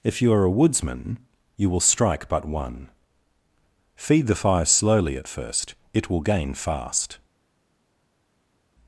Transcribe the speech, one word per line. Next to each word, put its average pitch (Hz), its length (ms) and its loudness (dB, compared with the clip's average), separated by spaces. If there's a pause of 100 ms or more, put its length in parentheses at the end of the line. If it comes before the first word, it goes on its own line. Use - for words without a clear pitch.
If 113 160 -2
you 120 140 4
are 101 100 4
a 92 140 2
woodsman 117 600 0 (380)
you 98 120 2
will 90 220 2
strike 98 360 0
but 78 160 -2
one. 67 460 -8 (1040)
Feed 151 300 2
the 110 100 2
fire 92 300 2
slowly 95 540 2
at 64 100 -12
first; - 480 -8 (180)
it 113 160 -2
will 87 120 0
gain 76 320 -2
fast. - 680 -6 (1700)